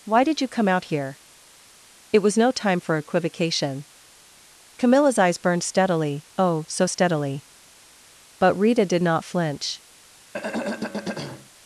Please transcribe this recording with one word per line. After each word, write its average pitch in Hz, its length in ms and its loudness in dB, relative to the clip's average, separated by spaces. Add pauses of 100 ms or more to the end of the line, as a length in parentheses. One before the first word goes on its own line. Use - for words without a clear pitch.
"Why 226 200 2
did 302 180 0
you 262 60 -2
come 226 200 0
out 185 180 0
here?" 139 360 -6 (880)
It 214 80 4
was 202 200 2
no 240 120 4
time 190 280 -2
for 165 180 -2
equivocation. 156 880 -4 (920)
Camilla's 262 420 4
eyes 180 180 4
burned 175 260 0
steadily, 160 640 0 (100)
oh, 170 300 0
so - 200 -2
steadily. 151 600 -2 (920)
But 185 160 4
Rita 214 320 2
did 175 180 0
not 165 220 0
flinch. 160 600 -6 (1800)